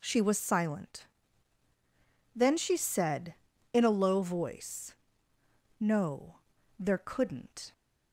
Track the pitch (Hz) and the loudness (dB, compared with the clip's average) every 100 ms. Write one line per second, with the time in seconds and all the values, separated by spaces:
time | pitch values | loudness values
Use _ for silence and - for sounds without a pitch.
0 | - 240 202 208 - 190 170 143 - - | 0 2 2 0 0 0 0 -6 -12 -20
1 | - _ _ _ _ _ _ _ _ _ | -20 _ _ _ _ _ _ _ _ _
2 | _ _ _ 226 254 330 - 349 - - | _ _ _ 2 4 4 0 -2 0 -2
3 | 165 139 170 - _ _ _ 240 240 202 | 0 -2 -6 -18 _ _ _ 4 4 4
4 | 190 190 180 175 143 - - - - - | 4 2 0 -2 -4 -6 -14 -14 -14 -20
5 | _ _ _ _ _ _ _ _ 214 214 | _ _ _ _ _ _ _ _ 0 2
6 | 170 139 165 - _ _ _ - 190 185 | 0 -4 -12 -20 _ _ _ -6 0 0
7 | - - 254 135 - - - _ _ _ | -2 -2 -2 -2 -12 -16 -18 _ _ _
8 | _ | _